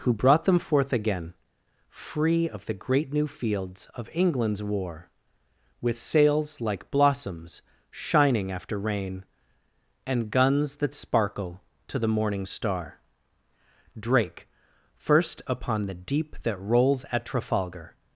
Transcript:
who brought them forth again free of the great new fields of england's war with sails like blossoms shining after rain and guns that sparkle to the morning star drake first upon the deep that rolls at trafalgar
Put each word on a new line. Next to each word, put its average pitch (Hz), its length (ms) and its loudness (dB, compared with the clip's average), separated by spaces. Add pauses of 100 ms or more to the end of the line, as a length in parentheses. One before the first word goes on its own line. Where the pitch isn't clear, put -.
who 123 120 2
brought 131 320 4
them 180 120 6
forth 139 360 2
again 98 420 -2 (560)
free 165 580 0
of 107 160 -10
the 110 80 -4
great 131 400 -2
new 147 140 0
fields 98 680 -4
of 117 200 -8
england's 123 500 0
war 92 480 -4 (680)
with 120 200 -2
sails 147 600 2
like 107 300 -4
blossoms 127 720 0 (300)
shining 127 600 2
after 95 280 -6
rain 98 460 -4 (840)
and 120 240 -2
guns 135 440 2
that - 200 -4
sparkle 101 680 -2 (260)
to - 120 -4
the 113 80 2
morning 107 400 0
star 92 520 -4 (1000)
drake 110 480 0 (480)
first - 500 0
upon 117 380 -2
the 95 100 -4
deep 139 480 -4
that 101 180 -2
rolls 123 520 2
at 120 120 -2
trafalgar 92 720 -4 (200)